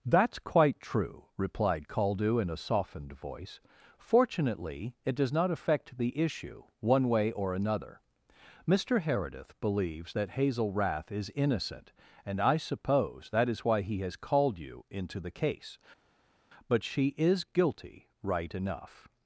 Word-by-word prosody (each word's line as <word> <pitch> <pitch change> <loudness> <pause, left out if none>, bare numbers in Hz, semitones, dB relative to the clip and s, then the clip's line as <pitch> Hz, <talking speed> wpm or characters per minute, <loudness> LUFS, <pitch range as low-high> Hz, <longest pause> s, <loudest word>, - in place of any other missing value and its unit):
"That's 180 - +5
quite 155 -5 +5
true," - - -3
replied 75 -1 -1
Caldew, 105 +2 +1
in 100 -6 0
a 80 - -5
softened 70 -1 -3
voice. 65 - -11 0.4
"Fortunately, 120 - +1
it 130 - 0
does 135 -1 +1
not 170 +4 +2
affect 155 -5 -1
the 120 +3 -1
issue, 160 -2 -3 0.2
one 130 +3 +4
way 110 -2 +3
or 95 -4 -3
another. 105 +3 -3 0.6
Mister 200 +6 +3
Heredith 95 - -3
believes 90 -5 -2
that 105 +3 -3
Hazel 125 -6 +1
Rath 100 -6 -1
is 105 0 -5
innocent, 140 -9 -1 0.3
and 100 0 -4
I 125 +9 +5
suppose 140 -3 -1
that 115 +2 +3
is 115 - -4
why 110 -3 +4
he 100 +1 -4
has 95 -2 -5
called 140 -7 +2
you 70 -6 -13
into 95 -4 -7
the - - -8
case. - - -4 0.9
But - - +3
she 135 -1 +1
is 175 +3 +4
guilty, 175 -5 -1
right 85 -1 -2
enough. 95 +1 -7
115 Hz, 145 wpm, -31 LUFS, 95-140 Hz, 0.9 s, That's